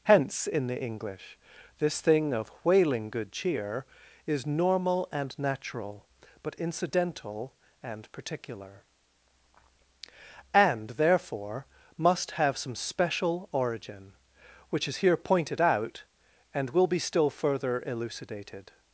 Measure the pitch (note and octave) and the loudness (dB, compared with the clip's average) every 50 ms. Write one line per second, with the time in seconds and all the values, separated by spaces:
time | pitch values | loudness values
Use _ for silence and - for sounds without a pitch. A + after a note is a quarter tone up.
0 | _ - G#3+ E3+ C3+ - - - - - - D3 C3 B2 B2 - C3 A#2 A2 G#2 | _ 8 8 8 8 2 -4 -6 -6 -2 -2 0 0 -2 -4 -4 -4 -6 -6 -6
1 | A2 G2+ F#2+ - - - - _ _ - - - - - _ _ D3+ D3+ - - | -6 -8 -8 -8 -14 -20 -20 _ _ -20 -20 -20 -20 -20 _ _ -2 -2 -2 2
2 | - E3 D#3 D#3 D#3 D3 B2+ A2 A2+ - - - _ E3 F#3 G3 F3+ D3+ B2+ A2+ | 4 4 6 6 4 2 0 -2 -2 -4 -10 -2 _ 4 6 6 6 4 2 -2
3 | G#2+ G#2+ G#2 A#2 G#2+ F#2+ - - - F#3 D#3 A#2 G#2 G2+ G#2+ C3 C#3 _ - - | -4 -4 -4 -6 -6 -6 -8 -4 -2 -2 -2 -2 -2 -4 -6 -6 -8 _ -20 -20
4 | - - - - _ - D3+ C#3 B2 D3+ D3 D#3 F3 F#3 F#3 F#3 F3+ F3+ F3+ F#3 | -20 -20 -20 -12 _ -2 -2 -2 0 -2 0 2 2 2 2 2 2 0 0 0
5 | F3+ - - D3 C#3+ C3 - - C#3 C#3 C3+ - - - - A#2+ G2 G#2 G#2 G2+ | -2 -4 -4 -6 -6 -6 -6 -4 -2 -2 -2 -4 -8 -10 -8 -8 -8 -8 -12 -14
6 | _ _ _ _ - - - _ - - - - E3+ E3+ E3 - F#3 C#3+ - F3+ | _ _ _ _ -20 -20 -20 _ -10 -10 -6 -4 -6 -6 -4 -4 -6 -2 0 0
7 | F3 F3 - - - G#2+ G#2+ G#2+ A#2+ C#3 _ _ _ _ _ _ - B2+ A2 G#2+ | 0 0 -4 -8 -10 -10 -8 -8 -8 -10 _ _ _ _ _ _ -12 -10 -10 -10
8 | G#2+ - - - - - E3 C#3 - - A#2+ G2 G2 F#2+ G2 G#2 _ _ _ _ | -12 -14 -16 -14 -10 -10 -10 -10 -10 -12 -12 -12 -12 -16 -18 -20 _ _ _ _
9 | _ _ _ _ _ _ _ _ _ _ _ _ _ _ _ _ _ _ _ _ | _ _ _ _ _ _ _ _ _ _ _ _ _ _ _ _ _ _ _ _
10 | - - - - - - - - - _ - G3+ G3+ E3+ B2+ A2 A2 G#2+ A2 B2 | -20 -20 -20 -20 -20 -20 -20 -20 -14 _ 6 6 6 6 4 -2 -6 -8 0 2
11 | D3+ E3 F3+ E3+ - - C3 G#2 G2+ G#2 G#2+ C3+ C#3 _ _ _ _ _ _ - | 4 4 4 4 2 -6 -8 -8 -6 -6 -8 -8 -8 _ _ _ _ _ _ 2
12 | D#3+ E3+ F3+ - - - - - D#3 C#3 C3 - - C3+ A#2 - - - - - | 2 2 2 2 -4 -8 0 2 2 2 2 -2 -8 -8 -8 -8 -8 -8 -2 0
13 | F3+ E3 - - G3 E3+ E3+ F3 F#3+ _ - C3+ B2+ A#2+ A#2 G#2+ - - G#2 G2 | 0 0 0 -2 -2 -2 -2 -4 -8 _ -2 -2 0 0 -2 -6 -10 -14 -16 -16
14 | G2 G2 _ _ _ _ _ _ - - - - - _ - - - D3 B2+ - | -18 -20 _ _ _ _ _ _ -20 -20 -20 -20 -8 _ -2 -2 -2 -4 -4 2
15 | - F3+ E3+ D#3 - - F#3 F3+ D3+ - C3+ A2+ E3 E3+ C3 G#2 A2 - _ - | 4 4 4 4 2 2 2 2 2 -2 0 2 2 4 4 2 -2 -6 _ -16
16 | - _ _ _ _ _ _ _ _ _ - C#3+ C#3 B2 B2+ F3+ F#3 D#3+ F3+ E3+ | -20 _ _ _ _ _ _ _ _ _ -4 -4 -4 0 2 2 4 4 2 -2
17 | - - - F3 D3+ C#3 - - - D3 C#3 C3 - B2+ B2 B2 - - B2 A#2 | -2 0 2 2 2 2 0 0 0 0 0 0 -2 -2 -2 -2 -4 -6 -6 -4
18 | A#2 A2+ - - B2 G#2 A2 G#2 G2+ - - G2 F#2+ - _ _ _ _ | -6 -6 -8 -12 -12 -12 -12 -12 -12 -12 -14 -16 -16 -18 _ _ _ _